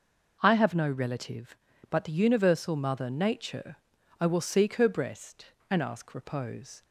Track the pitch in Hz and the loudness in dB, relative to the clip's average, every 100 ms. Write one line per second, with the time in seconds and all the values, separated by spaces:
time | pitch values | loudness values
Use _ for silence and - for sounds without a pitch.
0 | _ _ _ _ 196 220 214 170 151 131 | _ _ _ _ 2 4 2 2 -2 -2
1 | 123 123 - 120 120 - _ _ - 160 | -4 -6 -10 -12 -14 -20 _ _ -4 -4
2 | 165 156 226 240 190 165 - 151 135 131 | -2 2 4 6 4 4 0 -2 -2 -4
3 | 127 135 202 240 - 120 - - _ _ | -4 -2 -2 -2 -8 -10 -12 -20 _ _
4 | _ _ 170 175 - 196 208 - 233 175 | _ _ 0 0 0 2 2 2 2 2
5 | 120 110 - - - _ _ 185 123 117 | -6 -8 -18 -20 -20 _ _ -2 -2 -8
6 | - - - 143 117 113 131 - _ | -14 -16 -8 -8 -6 -10 -14 -20 _